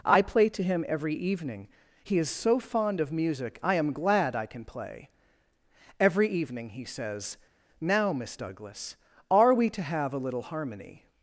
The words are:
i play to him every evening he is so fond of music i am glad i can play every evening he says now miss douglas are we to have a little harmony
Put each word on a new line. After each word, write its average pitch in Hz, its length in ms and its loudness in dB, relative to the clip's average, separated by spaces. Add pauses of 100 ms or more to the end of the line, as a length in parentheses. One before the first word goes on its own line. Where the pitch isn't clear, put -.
i 190 180 6
play 214 280 4
to 208 140 -4
him 180 240 0
every 156 280 -2
evening 160 520 -4 (360)
he 202 140 0
is 160 100 2
so 233 320 0
fond 214 400 -2
of 147 120 -2
music 151 500 -4
i 185 140 2
am 151 180 0
glad 165 420 2
i 110 120 -4
can 113 180 -12
play 107 460 -12 (880)
every 196 280 4
evening 127 420 -4
he 117 160 -10
says 104 520 -8 (420)
now 196 320 0
miss 123 240 -6
douglas 101 640 -12 (340)
are 233 240 8
we 233 160 4
to - 100 -6
have 147 320 -2
a 139 60 -4
little 123 240 -4
harmony 107 640 -10 (180)